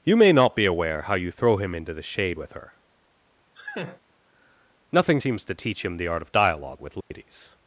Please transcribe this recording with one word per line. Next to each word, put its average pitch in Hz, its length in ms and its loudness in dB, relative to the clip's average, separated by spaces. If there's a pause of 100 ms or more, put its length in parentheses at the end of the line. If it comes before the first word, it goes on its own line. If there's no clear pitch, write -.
"You 202 140 4
may 202 160 8
not 127 220 6
be 107 100 2
aware 82 380 0
how 92 100 -2
you 90 160 -2
throw 110 280 2
him 95 180 -6
into 82 180 -10
the 78 80 -10
shade 90 380 -4
with 73 160 -14
her." - 220 -18 (2250)
"Nothing 165 280 2
seems 127 260 -4
to 95 100 -10
teach - 320 -8
him 87 120 -6
the 87 100 -4
art 82 160 -4
of - 80 -18
dialogue 78 500 0
with 71 140 -14
ladies." - 600 -18 (100)